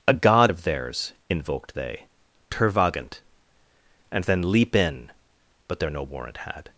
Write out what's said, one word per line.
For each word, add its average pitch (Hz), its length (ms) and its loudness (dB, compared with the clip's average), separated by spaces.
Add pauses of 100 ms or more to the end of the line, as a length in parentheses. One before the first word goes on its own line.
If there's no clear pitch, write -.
A 92 60 4
god 110 380 6
of 87 140 -4
theirs 65 500 -6 (160)
invoked 73 460 -6
they, 64 320 -10 (440)
Tervagant. 92 720 0 (920)
And 92 140 -2
then 90 260 2
leap 113 240 2
in, 76 360 0 (560)
but - 120 -6
there 78 120 -4
no 71 120 -6
warrant 65 360 -12
had. - 280 -14 (100)